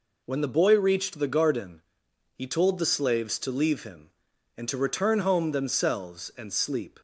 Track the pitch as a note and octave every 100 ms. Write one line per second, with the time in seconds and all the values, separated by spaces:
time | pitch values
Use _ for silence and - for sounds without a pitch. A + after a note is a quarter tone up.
0 | _ _ - C3+ D3 B2+ G3 G#3+ F#3+ F#3+
1 | - C#3+ C#3+ D3 D#3+ C3 F#2 D#2+ _ _
2 | _ _ _ - C3 D#3+ F#3+ F3 E3 -
3 | C#3 A#2 A2 - - B2+ D#3 C3+ G#2+ E2
4 | D#2 _ _ _ _ - A#2 B2+ C3+ -
5 | G3+ A3 F3+ F3+ D#3+ C#3+ C3+ - E3+ A2+
6 | F2+ E2+ - - G#2+ - - C3 F2+ -